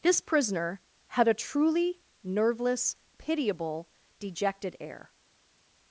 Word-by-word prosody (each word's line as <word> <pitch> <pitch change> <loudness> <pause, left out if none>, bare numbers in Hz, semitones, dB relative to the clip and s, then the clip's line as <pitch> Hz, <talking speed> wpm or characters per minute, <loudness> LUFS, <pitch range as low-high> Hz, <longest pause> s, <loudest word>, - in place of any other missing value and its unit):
This 355 +1 +6
prisoner 195 - 0 0.3
had 235 -1 +4
a 225 - +7
truly 320 +9 +1 0.2
nerveless 235 +6 +1 0.2
pitiable 170 - -2 0.3
dejected 195 0 -3
air. - - -13
225 Hz, 90 wpm, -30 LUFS, 190-295 Hz, 0.3 s, a